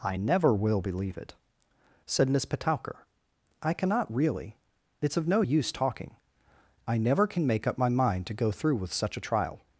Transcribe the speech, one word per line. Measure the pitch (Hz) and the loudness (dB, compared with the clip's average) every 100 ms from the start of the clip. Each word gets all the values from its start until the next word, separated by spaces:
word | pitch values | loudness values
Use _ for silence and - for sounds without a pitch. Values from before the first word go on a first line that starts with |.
'I | 104 95 | -2 -2
never | 107 185 160 | 0 2 4
will | 101 107 104 | 4 2 0
believe | 95 90 95 - | 0 -4 -4 -6
it,' | - - _ _ _ _ _ _ | -14 -18 _ _ _ _ _ _
said | - - 135 | -6 0 2
Miss | 135 | 2
Petowker; | - 131 - 156 - - _ _ _ _ _ _ | 0 -4 -2 -4 -6 -14 _ _ _ _ _ _
'I | 156 | -4
cannot | 170 185 220 - | -2 0 0 -2
really. | 113 156 90 87 - _ _ _ _ | 0 0 -2 -8 -14 _ _ _ _
It's | 147 - | -2 0
of | 160 | 2
no | 202 | 2
use | 160 151 - | 4 2 0
talking, | - 131 - - - _ _ _ _ _ _ - | -2 -2 -2 -12 -14 _ _ _ _ _ _ -2
I | 117 | 2
never | 113 151 202 | 4 2 2
can | 180 143 | 2 2
make | 110 127 | 2 0
up | - | 0
my | 123 | 2
mind | 123 127 92 90 | 4 2 0 -4
to | |
go | 104 113 | 0 0
through | 101 156 120 | 2 0 0
with | 92 | -2
such | - 107 - | -4 -4 -4
a | |
trial! | - 107 80 85 _ | -2 0 0 -6 _